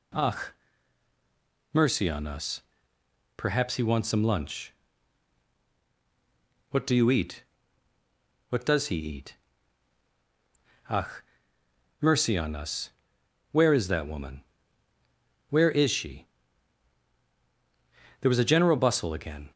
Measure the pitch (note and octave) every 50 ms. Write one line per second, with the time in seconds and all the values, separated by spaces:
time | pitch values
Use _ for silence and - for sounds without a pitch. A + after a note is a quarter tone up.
0 | _ _ - D#3 D3+ B2 G2 - - - _ _ _ _ _ _ _ _ _ _
1 | _ _ _ _ _ _ _ _ _ _ _ _ _ _ - D#3 D#3+ C3 - -
2 | G#2 E2+ D#2 D2 D2+ D2 C#2+ C#2+ - - - - _ _ _ _ _ _ _ _
3 | _ _ _ _ _ _ _ - - G2+ F2 B2 B2 B2 - - A#2+ A2 A#2 A2+
4 | G#2+ - - G#2+ G#2+ A2+ G#2 E2+ D2 - - - - - _ _ _ _ _ _
5 | _ _ _ _ _ _ _ _ _ _ _ _ _ _ _ _ _ _ _ _
6 | _ _ _ _ _ _ _ _ _ _ _ _ _ _ - C#3 - - B2+ B2
7 | A#2 A#2+ C3+ A2+ E2+ - - - _ _ _ _ _ _ _ _ _ _ _ _
8 | _ _ _ _ _ _ _ _ _ _ B2 A#2+ - - D3 C#3+ - - F#2+ D#2+
9 | D#2 D#2 D2 C#2 C#2 - - _ _ _ _ _ _ _ _ _ _ _ _ _
10 | _ _ _ _ _ _ _ _ _ _ _ _ _ _ _ _ _ - A#2+ G2
11 | F#2 - - - _ _ _ _ _ _ _ _ _ _ _ _ _ _ _ _
12 | D3 D#3 D#3 - - - G#2 F2 D#2+ D#2 D2+ D2 D2 - - - - - _ _
13 | _ _ _ _ _ _ _ _ _ _ - D3+ E3 D#3+ D3+ B2+ G2 F2+ F#2+ D#2+
14 | D2 D2 D#2 D2 C#2 C#2+ C#2 C#2 _ _ _ _ _ _ _ _ _ _ _ _
15 | _ _ _ _ _ _ _ _ _ _ C#3+ D#3 E3 E3 C#3+ C#3+ D3 B2+ - -
16 | - D2 C2+ - - _ _ _ _ _ _ _ _ _ _ _ _ _ _ _
17 | _ _ _ _ _ _ _ _ _ _ _ _ _ _ _ _ _ _ _ _
18 | - - - _ - C3 B2 A#2+ A#2+ G#2+ D3 E3 F3 F3 D#3 B2+ C3 B2 - -
19 | - E2 D#2 D2+ - D#2+ D2 D2+ D2 C#2+ _